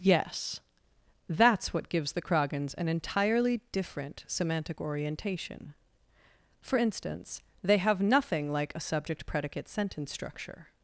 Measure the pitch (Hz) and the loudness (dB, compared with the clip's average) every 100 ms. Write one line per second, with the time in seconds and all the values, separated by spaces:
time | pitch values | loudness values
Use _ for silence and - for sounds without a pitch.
0 | 185 165 - - - - _ _ _ _ | 6 6 2 -6 -8 -10 _ _ _ _
1 | _ _ - 160 233 214 - 170 - 170 | _ _ -6 6 6 6 -2 -4 0 -2
2 | 143 - - 165 143 143 143 - 165 165 | 0 -6 2 2 2 0 -4 -2 0 0
3 | - 202 202 233 247 240 _ 190 185 - | 0 2 4 4 2 0 _ -4 -4 -6
4 | 139 - - - 165 160 156 160 156 147 | -8 -10 -8 -2 0 0 -2 -6 -4 -2
5 | 147 151 208 185 - - 147 - _ _ | -2 -4 -4 -4 -6 -10 -14 -16 _ _
6 | _ _ - _ _ _ - 254 233 - | _ _ -20 _ _ _ -2 2 2 0
7 | 160 156 - - _ _ 180 202 196 190 | -8 -8 -10 -16 _ _ 4 4 4 2
8 | 202 269 - 160 147 147 147 - - 156 | 4 4 4 -2 0 -2 -2 -6 -4 -4
9 | 147 156 - 151 143 147 - - 202 - | -2 -6 -4 -4 -2 -6 -6 -2 -2 -4
10 | 143 - 123 - - - 160 _ | -8 -6 -10 -10 -14 -14 -18 _